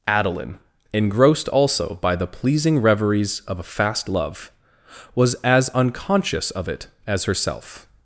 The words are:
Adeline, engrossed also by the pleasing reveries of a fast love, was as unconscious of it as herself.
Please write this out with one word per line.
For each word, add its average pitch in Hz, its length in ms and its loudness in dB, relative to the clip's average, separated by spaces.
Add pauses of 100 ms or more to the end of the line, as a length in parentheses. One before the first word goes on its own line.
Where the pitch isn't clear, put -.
Adeline, 92 520 -2 (340)
engrossed 107 540 4
also 135 540 0
by 90 140 2
the 90 120 -2
pleasing 151 520 0
reveries 104 640 2
of 92 180 -8
a 87 40 -10
fast - 460 -4
love, 82 420 -4 (640)
was 123 280 4
as 127 260 4
unconscious 127 800 -2
of - 160 -6
it - 200 -8 (200)
as 101 180 -2
herself. - 640 -4 (180)